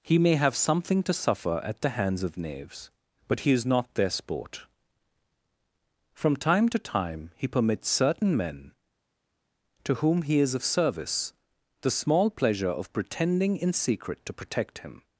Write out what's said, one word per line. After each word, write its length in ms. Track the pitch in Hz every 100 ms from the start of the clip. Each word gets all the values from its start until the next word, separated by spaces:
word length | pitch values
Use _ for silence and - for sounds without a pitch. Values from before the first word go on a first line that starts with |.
He 160 | - 170
may 180 | 170
have 200 | 156 143
something 480 | - - 165 - 190
to 100 | 185
suffer 480 | 175 - 104 87 82
at 180 | 98 113
the 100 | 143
hands 320 | 123 98 92
of 140 | 90 87
knaves, 520 | 82 69 71 - - _ _ _ -
but 140 | 127
he 100 | 147
is 160 | 127 117
not 280 | 127 120
their 160 | - 98
sport. 520 | - - 76 53 - - _ _ _ _ _ _ _ _ _ _ _ _ _ _
From 220 | - 156 139
time 340 | 156 185 233
to 100 | 233
time 520 | - 101 87 80 80 _
he 120 | 131
permits 420 | 135 110 107 -
certain 460 | - 135 - 202 139
men, 360 | 87 71 69 _ _ _ _ _ _ _ _ _ _ _
to 120 | - 131
whom 260 | 156 175
he 180 | 147 147
is 140 | 139
of 100 | 127
service, 680 | - - 160 85 71 - - _ _ _ _ _
the 80 | 135
small 400 | - - 160 214
pleasure 400 | - 123 101 92
of 220 | 82 95
pretending 640 | - 101 - 165 180 196 196
in 160 | 180
secret 540 | - - 107 - - -
to 60 |
protect 480 | - - - - -
him. 220 | 76 53 _